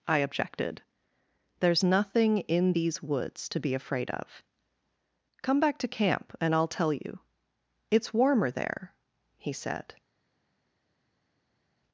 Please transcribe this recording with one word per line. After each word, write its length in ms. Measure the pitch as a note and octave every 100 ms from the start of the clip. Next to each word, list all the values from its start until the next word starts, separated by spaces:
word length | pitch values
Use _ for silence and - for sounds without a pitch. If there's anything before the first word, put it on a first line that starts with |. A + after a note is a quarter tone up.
| -
I 120 | D#3
objected. 640 | C#3 - - - - - _ _ _ _ _ _ _ _
"There's 240 | F3+ E3+
nothing 560 | F3+ F#3+ G#3 A#3 A3 G#3+
in 340 | - E3+ F#3
these 320 | E3+ E3 D#3
woods 460 | D3 C#3 E2 - -
to 100 | D#3+
be 160 | C3+
afraid 360 | C3 - B2+ -
of." 320 | - - - _ _ _ _ _ _ _ _ _ _
"Come 160 | - C#4
back 200 | D4+ C#4
to 80 | A#3+
camp 500 | - G#3 C3 - -
and 140 | E3
I'll 140 | D#3+ E3
tell 260 | - D#3+
you. 260 | D3 - - _ _ _ _ _ _ _
It's 220 | A3 -
warmer 380 | A3 C4+ C4 C3+
there," 420 | C3+ G1+ - F3+ _ _ _ _ _
he 160 | -
said. 420 | C3+ - - - - _ _ _ _ _ _ _ _ _ _ _ _ _ _ _ _ _ _ _